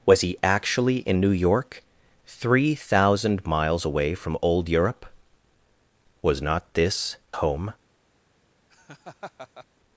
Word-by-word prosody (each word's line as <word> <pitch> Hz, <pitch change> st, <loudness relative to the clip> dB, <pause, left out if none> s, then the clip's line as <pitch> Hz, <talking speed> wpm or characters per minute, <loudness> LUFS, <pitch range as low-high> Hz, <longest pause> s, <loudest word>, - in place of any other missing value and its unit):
Was -, -, +7 dB
he 90 Hz, 0 st, -3 dB
actually 125 Hz, +6 st, +2 dB
in 95 Hz, -7 st, -1 dB
New 100 Hz, +1 st, +3 dB
York, 90 Hz, -2 st, 0 dB, 0.4 s
three 130 Hz, +6 st, +1 dB
thousand 100 Hz, -3 st, +2 dB
miles 80 Hz, +1 st, -1 dB
away 75 Hz, +1 st, -1 dB
from 80 Hz, -3 st, -6 dB
old 85 Hz, 0 st, +1 dB
Europe? 85 Hz, 0 st, 0 dB, 1.2 s
Was 70 Hz, -, +1 dB
not 80 Hz, +4 st, -2 dB
this 85 Hz, +5 st, 0 dB
home? 95 Hz, +10 st, -3 dB
90 Hz, 100 wpm, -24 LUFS, 80-100 Hz, 1.2 s, Was